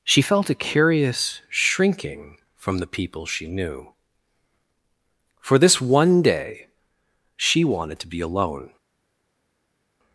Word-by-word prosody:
She 140 - +5
felt 200 +5 0
a 150 - 0
curious 150 -1 0
shrinking 190 0 -1 0.2
from 95 -1 -5
the 85 - -7
people 85 -4 -9
she 80 - -6
knew. 85 -7 -9 1.5
For 135 0 +3
this 180 +1 +6
one 150 +8 +4
day 435 - -2 0.7
she 165 +1 +2
wanted 80 - -4
to - - -10
be 85 +1 -10
alone. 90 +1 -5
135 Hz, 110 wpm, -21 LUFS, -, 1.5 s, this